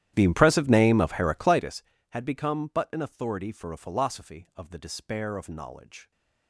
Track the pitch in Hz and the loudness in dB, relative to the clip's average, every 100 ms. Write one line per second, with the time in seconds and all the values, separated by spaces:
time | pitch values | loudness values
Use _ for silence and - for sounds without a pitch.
0 | _ - 95 85 156 170 139 110 113 113 | _ 2 4 6 6 6 4 6 6 6
1 | 82 - 87 - - 165 69 - _ _ | 2 -2 -4 0 2 2 0 -12 _ _
2 | _ 120 127 135 151 151 151 165 - 160 | _ -10 -8 -6 -4 -4 -4 -6 -6 -8
3 | 143 _ 120 101 101 110 85 80 - 95 | -8 _ -6 -6 -8 -10 -12 -12 -8 -4
4 | 135 - - 82 90 - 82 85 80 - | -4 -6 -16 -20 -18 -20 -16 -16 -14 -14
5 | - 107 107 101 - 78 65 65 - - | -10 -8 -6 -8 -10 -14 -14 -16 -20 -20
6 | _ _ _ _ | _ _ _ _